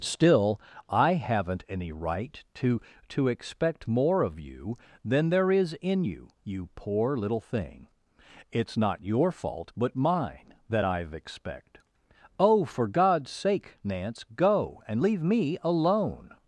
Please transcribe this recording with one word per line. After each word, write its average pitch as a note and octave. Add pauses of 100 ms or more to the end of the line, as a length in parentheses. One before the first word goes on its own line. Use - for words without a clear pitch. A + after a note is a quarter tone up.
Still, A2 (300)
I C3+
haven't G2+
any F2+
right E2 (120)
to B2 (280)
to C3+
expect -
more C#3+
of E2
you C#2+ (300)
than C#3+
there F#3
is F#3
in F#3
you, C2+ (140)
you F#2+
poor A2+
little G#2+
thing! - (640)
It's A#2
not G#2
your B2+
fault, -
but A#2+
mine, C3+ (140)
that G#2
I've F2
expect - (600)
Oh, G#3
for A#2+
God's E3
sake -
Nance G2
go, D#3+
and A2+
leave F#3+
me F3
alone!" E3 (140)